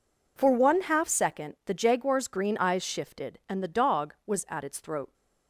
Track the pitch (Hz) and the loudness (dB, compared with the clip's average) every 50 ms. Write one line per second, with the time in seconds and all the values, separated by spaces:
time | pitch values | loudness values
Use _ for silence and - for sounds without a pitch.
0 | _ _ _ _ _ _ _ - 269 277 254 233 254 277 320 381 370 - 320 311 | _ _ _ _ _ _ _ 2 4 4 6 6 4 4 4 2 0 0 0 0
1 | 330 - - - 202 160 - - 151 151 - _ _ - 190 - - 233 247 247 | 0 0 0 0 0 0 -2 -6 -12 -12 -12 _ _ -6 -4 2 4 2 2 2
2 | 262 277 262 269 247 - - 190 196 208 214 - 180 180 180 185 - - - 175 | 2 0 0 0 -2 -4 -4 -2 -2 -2 0 0 0 0 0 0 -2 -6 -6 -6
3 | 151 - - - 139 123 - - _ - 190 190 190 175 160 226 254 285 202 147 | -8 -8 -10 -12 -12 -12 -12 -16 _ -8 -6 -4 -4 -2 0 2 2 4 2 0
4 | 147 151 - _ _ - 208 185 - - - 156 139 139 - - _ - 156 147 | -2 -4 -10 _ _ -4 -4 -4 -4 -6 -8 -8 -8 -8 -12 -12 _ -6 -6 -6
5 | 127 _ _ _ _ _ _ _ _ | -6 _ _ _ _ _ _ _ _